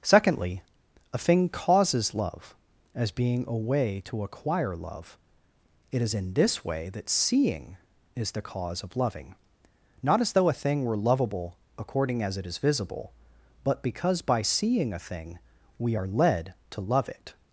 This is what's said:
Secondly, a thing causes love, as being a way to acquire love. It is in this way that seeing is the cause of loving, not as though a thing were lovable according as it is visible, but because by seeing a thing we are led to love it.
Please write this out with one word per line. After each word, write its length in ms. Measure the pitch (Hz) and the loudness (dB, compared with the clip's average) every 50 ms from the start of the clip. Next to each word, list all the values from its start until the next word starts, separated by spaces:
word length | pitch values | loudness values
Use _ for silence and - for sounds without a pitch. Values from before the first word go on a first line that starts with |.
Secondly, 600 | - - - 214 - 196 151 - 90 90 92 92 - _ _ _ _ _ _ _ _ _ - | 6 8 6 8 8 6 0 0 -2 -4 -4 -8 -10 _ _ _ _ _ _ _ _ _ -8
a 40 | |
thing 320 | - - - 170 180 180 170 | -2 4 4 4 4 4 0
causes 640 | - - - - 175 196 202 - - 120 107 - - | -2 -4 2 4 4 6 4 2 0 0 -2 -2 -2
love, 400 | 107 104 85 - - - - - _ _ _ _ _ _ _ _ | -2 -4 -4 -6 -10 -18 -20 -20 _ _ _ _ _ _ _ _
as 160 | 123 120 104 | -2 -2 -2
being 340 | - - 123 123 123 120 127 | 0 0 0 2 2 0 -2
a 100 | - 117 | -2 -4
way 440 | 113 110 113 135 147 131 107 98 98 - | -4 0 0 2 2 2 0 -2 -6 -6
to 180 | - - 110 101 | -6 -6 -6 -6
acquire 520 | - - - - 147 165 185 139 101 87 | -6 -8 -8 -4 -2 -2 0 0 -2 -4
love. 440 | 85 82 82 - - - - - _ _ _ _ _ _ _ _ _ _ _ _ _ _ _ | -6 -8 -10 -10 -12 -14 -16 -20 _ _ _ _ _ _ _ _ _ _ _ _ _ _ _
It 100 | - 123 | -2 -2
is 140 | 117 110 - | 0 0 -2
in 180 | 104 92 92 92 | -4 -4 -2 2
this 320 | 131 180 233 - - - | 2 2 2 2 -4 -6
way 240 | 90 80 80 82 92 | -6 -4 -4 -6 -8
that 200 | 92 110 - - | -10 -10 -6 -4
seeing 680 | - - - - 240 269 285 175 92 76 65 80 92 - _ _ _ _ _ _ _ | -2 0 0 2 2 2 2 2 0 -4 -10 -14 -18 -20 _ _ _ _ _ _ _
is 160 | 127 110 - | -6 -6 -4
the 100 | - 110 | -6 -8
cause 420 | - - - 98 90 87 87 - - | -10 -8 -8 -6 -6 -4 -6 -8 -10
of 140 | 90 - | -6 -2
loving, 380 | 123 127 113 - 78 69 76 92 _ _ _ _ _ _ _ _ _ _ _ _ - | -2 -2 -2 -2 -8 -16 -16 -20 _ _ _ _ _ _ _ _ _ _ _ _ -4
not 200 | - 135 175 233 | 2 2 4 4
as 120 | 240 - - | 2 4 4
though 160 | 190 185 170 | 4 4 4
a 140 | 139 - - | 2 2 0
thing 200 | 143 147 147 131 | 0 0 2 0
were 140 | 117 110 | 0 0
lovable 600 | 107 101 117 131 127 127 104 101 90 87 87 - _ _ _ _ | 2 4 4 4 4 2 -2 -2 -6 -6 -8 -10 _ _ _ _
according 460 | - - - - 135 135 123 123 120 107 | -12 -12 -4 0 0 0 2 0 -2 -2
as 140 | 98 95 | -2 -2
it 80 | 98 90 | -4 -6
is 120 | 90 85 | -8 -6
visible, 560 | - - 147 147 123 101 - - - - - - - - _ - - _ _ _ _ - | 0 0 0 2 0 -4 -6 -6 -10 -10 -12 -18 -20 -20 _ -20 -20 _ _ _ _ 0
but 200 | 135 139 - - | 0 0 2 -2
because 380 | 127 - - - 180 185 170 | -4 -4 0 0 0 0 0
by 200 | - - 123 113 | 2 2 2 2
seeing 500 | 107 - - - 208 220 247 233 151 113 | 2 0 -2 0 0 2 2 2 0 0
a 80 | 92 82 | -2 -6
thing 380 | - - 92 82 80 82 85 85 _ _ _ _ _ _ _ | -8 -8 -10 -8 -8 -10 -14 -14 _ _ _ _ _ _ _
we 180 | - 117 120 113 | -4 -2 0 0
are 140 | 104 95 | 0 -2
led 480 | 95 98 120 165 170 107 85 80 90 - _ _ _ | -2 2 4 4 4 4 0 -4 -8 -14 _ _ _
to 100 | - - | -10 -8
love 280 | 95 98 123 135 127 - | -2 0 0 0 0 -2
it. 260 | - _ _ - - _ _ _ | -12 _ _ -20 -20 _ _ _